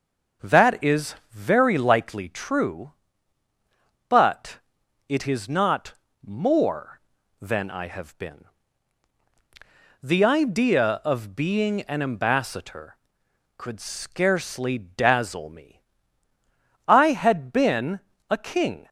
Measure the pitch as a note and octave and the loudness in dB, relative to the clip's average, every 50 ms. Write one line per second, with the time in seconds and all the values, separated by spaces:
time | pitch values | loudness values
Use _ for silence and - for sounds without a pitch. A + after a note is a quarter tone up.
0 | _ _ _ _ _ _ _ _ - G2 C#3+ E3 A3 B3 - - - D3 D3 D3+ | _ _ _ _ _ _ _ _ -2 6 6 8 8 6 2 0 0 0 0 0
1 | D3 - - - _ _ - G#2 G2+ C#3 G3 A#3+ C4 B3+ G3 C#3+ A#2+ B2 A#2 A#2 | -2 -8 -14 -18 _ _ -20 -10 -2 2 2 4 4 2 2 2 4 4 4 4
2 | A2+ - - G#2 F#2 E2+ _ - - - C#4 D4 G#3+ G#2+ D#2+ E2 A2 D3 _ _ | 2 -6 -10 -10 -10 -10 _ -14 -8 -4 -2 -2 -2 -4 -6 -10 -16 -18 _ _
3 | _ _ _ _ _ _ _ _ _ _ _ _ _ _ _ _ _ _ _ _ | _ _ _ _ _ _ _ _ _ _ _ _ _ _ _ _ _ _ _ _
4 | _ _ A#3+ A#3 D#3+ G#2+ - _ - - - - _ _ _ _ _ _ _ _ | _ _ 4 6 6 4 2 _ -16 -20 -20 -20 _ _ _ _ _ _ _ _
5 | _ _ C#3 C3 - C3+ C3+ A#2 G2+ A2+ C#3+ F3+ G3+ F#3+ D#3 - _ - - _ | _ _ -6 -4 -2 -4 -4 -4 -4 -4 -2 0 0 0 0 -2 _ -14 -20 _
6 | _ _ _ _ - G2+ G2+ A2+ F3 C4 D#4 D#4+ A3+ G2 E2 D2+ - - - _ | _ _ _ _ -16 -14 -10 -4 0 2 4 4 2 2 -2 -4 -10 -16 -20 _
7 | _ _ _ _ _ _ _ _ G2+ G2 A2+ G#2 G2 F#2+ F#2 F#2 F2 F2 - F#2+ | _ _ _ _ _ _ _ _ -6 -4 -2 -2 -2 -6 -8 -10 -10 -10 -10 -12
8 | E2+ - _ _ F#2+ E2 C#2+ - E2 _ _ _ _ _ _ _ _ _ _ _ | -14 -14 _ _ -14 -14 -14 -18 -20 _ _ _ _ _ _ _ _ _ _ _
9 | _ _ _ _ _ _ _ _ _ _ _ - - _ _ _ _ _ _ _ | _ _ _ _ _ _ _ _ _ _ _ -20 -20 _ _ _ _ _ _ _
10 | - C3 E3+ F#3 G3+ A#3 C#4 D#4 D#4 B3 E3+ G#3+ B3 B3+ F#3 C3+ A#2 G#2+ G#2+ - | -4 -2 2 2 4 4 4 2 0 0 0 0 0 2 2 2 2 0 -2 -2
11 | _ D3+ C#3 A#2+ A2 G2+ F#2+ C3 D3 F3+ G3+ G#3+ G#3+ G#3 G#3 G3+ - - C#3+ D3 | _ -2 -2 -2 -4 -10 -8 -6 -4 -2 -2 -2 -2 -2 -4 -6 -6 -6 -6 -4
12 | C#3+ C3+ A#2+ G2 A2+ A2+ B2+ C3+ B2 - - F#2+ - - - D#2 D#2 - - _ | -4 -4 -4 -2 0 0 0 0 -2 -6 -12 -12 -14 -12 -18 -18 -18 -18 -20 _
13 | _ _ _ _ _ _ _ _ _ _ _ - - A#2+ A2+ G2 - - - - | _ _ _ _ _ _ _ _ _ _ _ -14 -12 -12 -12 -12 -12 -14 -12 -12
14 | - - _ - F3+ F#3+ F#3+ E3+ - - - - B2+ B2+ C3 A#2 G2 F2 _ - | -14 -14 _ 0 2 2 2 0 -4 -8 -8 -6 -4 -4 -4 -6 -8 -14 _ 2
15 | A#2+ A#2+ B2+ B2 A#2 G#2 - F2 D#2 D#2 D#2+ E2 C#2 B1+ _ _ _ _ _ _ | 4 4 4 4 0 -4 -8 -12 -12 -12 -16 -18 -20 -20 _ _ _ _ _ _
16 | _ _ _ _ _ _ _ _ _ _ _ _ _ _ _ _ _ - F#3 B3+ | _ _ _ _ _ _ _ _ _ _ _ _ _ _ _ _ _ 6 6 6
17 | D4 D#4+ C4+ F3 E3+ A#3 A3 D#3+ C3+ B2+ - B3+ C#4 F3 C3+ A2+ A#2+ D3+ G3 F#3+ | 6 4 0 2 2 2 2 2 -4 -2 0 2 2 2 2 0 -2 -4 -6 -8
18 | _ _ _ _ _ _ G#3 - - - - F4+ E4 D#3+ F#2+ D2+ - _ | _ _ _ _ _ _ -6 -6 -6 -6 -2 -2 -2 -2 -4 -8 -14 _